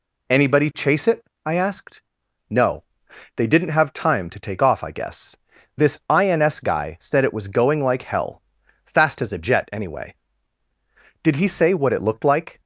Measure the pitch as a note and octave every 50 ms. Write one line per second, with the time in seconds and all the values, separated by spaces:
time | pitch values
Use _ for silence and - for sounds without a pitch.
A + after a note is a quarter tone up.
0 | _ _ _ _ _ _ B2+ C#3 C#3+ C3+ C3+ C#3+ D3 D3+ - - - C#3+ D3 D3+
1 | - A3+ A3+ - _ _ _ _ _ D#3 E3 F3 F#3 G3+ F#3+ - _ - - -
2 | _ _ _ _ _ _ _ _ _ _ G#2+ A#2+ A#2+ F#2+ D2+ D2 _ _ _ _
3 | _ _ - - - _ _ - A#2 A2 D3 E3+ F3+ D#3+ D3+ D#3+ D#3 C#3 _ -
4 | - E3 C#3+ G#2 F2+ E2+ - G#2+ - A2 F#2+ - C3+ C3 A2+ - - D#2+ D#2 -
5 | - - - - - - - _ _ _ _ _ _ _ _ - D3+ C#3+ - -
6 | _ - D3+ E3+ G3+ G3 F3 D#3 D3+ D3+ C#3+ - - G2+ E2 D#2 D2 D#2+ D#2+ _
7 | - - - C#3 C3 - - A2 G2 G2+ G2 B2 A#2+ C3+ D#3 D3+ C#3 C3 B2+ C3
8 | - - A2+ F2+ C#2 - - _ _ _ _ _ _ _ _ _ _ _ _ D#3+
9 | D#3 D#3 - - B2+ G#2 G2+ E2+ E2 A2 B2+ G2 - - - A2 G#2 E2+ D2 C2+
10 | - - - _ _ _ _ _ _ _ _ _ _ _ _ _ _ _ _ _
11 | _ _ _ _ - E3 C#3+ C3+ F#3+ G3 - - F3 E3+ G3 D#3+ C#3 B2+ A2 D#2
12 | F2+ G#2 A2 - - C#3+ C#3+ D#3+ E3+ - - _ _